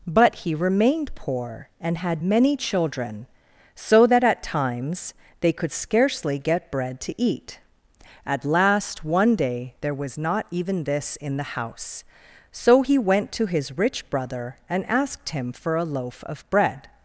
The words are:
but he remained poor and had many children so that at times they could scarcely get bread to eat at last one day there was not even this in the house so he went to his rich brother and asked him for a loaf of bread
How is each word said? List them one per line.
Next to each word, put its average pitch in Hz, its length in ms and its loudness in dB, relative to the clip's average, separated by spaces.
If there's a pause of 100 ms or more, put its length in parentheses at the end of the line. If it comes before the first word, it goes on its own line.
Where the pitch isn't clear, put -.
but 196 280 4
he 160 200 -4
remained 208 600 2
poor 120 540 -6 (100)
and 170 180 -2
had 165 280 -4
many 233 340 4
children 131 680 -4 (480)
so 226 320 6
that 247 180 4
at 226 180 2
times 135 720 -4 (260)
they 170 120 4
could 160 200 -4
scarcely 214 680 0
get 160 340 -2
bread 127 300 -4
to - 180 -8
eat - 400 -2 (680)
at 139 180 -2
last 190 600 0
one 190 320 4
day 127 440 -2
there 147 140 -2
was 139 240 -6
not 170 320 -2
even 175 340 -4
this 143 320 -4
in 139 220 -6
the 143 60 -4
house - 600 -10 (480)
so 254 300 6
he 277 180 2
went 202 340 2
to 220 140 -2
his 143 320 -2
rich 233 320 -2
brother 127 460 -6 (120)
and 180 200 -2
asked 262 420 -4
him 123 220 -4
for 160 240 -4
a 170 80 -2
loaf 131 400 -6
of - 260 -12
bread 156 380 0 (160)